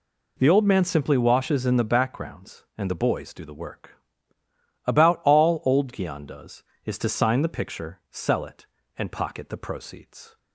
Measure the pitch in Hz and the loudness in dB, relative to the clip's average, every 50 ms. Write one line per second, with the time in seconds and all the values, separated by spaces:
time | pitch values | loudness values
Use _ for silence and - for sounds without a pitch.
0 | _ _ _ _ _ _ _ _ 127 139 180 214 214 202 190 190 180 - - 160 | _ _ _ _ _ _ _ _ 4 6 6 6 6 4 4 4 2 2 0 0
1 | 135 - 143 127 120 120 123 127 - - 151 131 123 127 127 123 117 107 120 123 | 2 2 2 4 4 4 4 2 2 0 -2 0 2 2 2 2 2 2 2 0
2 | 131 127 - - 76 - 85 90 92 - - - _ _ _ - 101 92 92 85 | 0 -2 -6 -10 -10 -10 -10 -16 -20 -20 -20 -20 _ _ _ -6 -4 -4 -2 0
3 | 120 127 98 - - - - - 82 73 76 78 85 73 - _ - - - _ | 0 0 0 -2 -6 -12 -12 -12 -12 -12 -10 -10 -10 -12 -12 _ -20 -20 -20 _
4 | _ _ _ _ _ _ _ _ _ _ _ _ _ _ _ _ _ - 117 147 | _ _ _ _ _ _ _ _ _ _ _ _ _ _ _ _ _ 0 2 4
5 | 160 170 175 - - 143 147 151 156 170 170 160 - 135 131 139 139 127 - - | 4 4 2 2 2 4 4 6 4 2 0 0 0 0 0 0 0 -4 -6 -8
6 | 92 82 71 73 71 71 73 73 73 - - - _ _ _ _ _ - 104 - | -6 -6 -6 -10 -12 -12 -14 -14 -14 -18 -20 -20 _ _ _ _ _ -8 -6 -4
7 | - 107 - - 123 110 117 127 151 165 - - 98 - - - 82 80 - _ | -4 -4 0 0 2 2 2 2 0 -2 -4 -6 -6 -6 -6 -10 -10 -10 -12 _
8 | _ _ _ - - - 123 92 76 73 - - - _ _ _ _ _ _ - | _ _ _ -8 -2 -2 0 0 -2 -10 -14 -20 -20 _ _ _ _ _ _ -8
9 | 110 87 - - 92 76 - - 73 _ - - - - 80 71 - - - - | -8 -6 -4 -6 -6 -6 -6 -12 -10 _ -10 -10 -8 -8 -8 -8 -10 -14 -18 -18
10 | - _ _ - - - _ _ _ _ | -20 _ _ -20 -20 -20 _ _ _ _